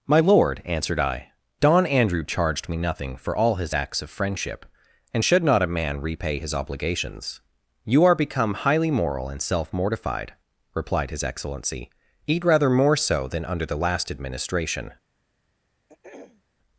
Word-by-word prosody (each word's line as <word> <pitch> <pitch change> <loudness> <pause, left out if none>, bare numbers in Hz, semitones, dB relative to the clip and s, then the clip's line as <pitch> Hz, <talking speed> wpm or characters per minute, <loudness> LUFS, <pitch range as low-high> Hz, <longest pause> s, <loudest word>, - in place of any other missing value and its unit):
My 150 +3 +6
lord, 195 +6 +5
answered 85 -3 -2
I, 65 -1 -2 0.3
Don 170 +5 +6
Andrew 110 - +2
charged - - -2
me 85 - -3
nothing 75 -6 -4
for 65 - -5
all 110 -1 +2
his 85 -4 -4
acts - - -2
of - - -12
friendship, 100 -2 -4 0.5
and 115 - +1
should 180 +7 +5
not 135 -10 +5
a 90 - +2
man 80 -5 -3
repay 80 -2 -4
his - - -5
obligations? - - -4 0.5
You 140 +9 +5
are 180 -1 +8
become 130 -9 0
highly 160 +8 +2
moral 70 - -1
and 70 +1 -6
self 80 -3 -2
mortified, 100 +5 -3 0.4
replied - - -2
his - - -4
excellency; 70 -3 -6 0.4
eat 165 +4 0
rather 155 -5 +5
more 135 +4 +5
so 80 - +1
than 80 +4 -5
under 85 -3 -3
the 75 - -4
last 85 +3 -1
administration. 70 +5 -4
90 Hz, 155 wpm, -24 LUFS, -, 0.5 s, are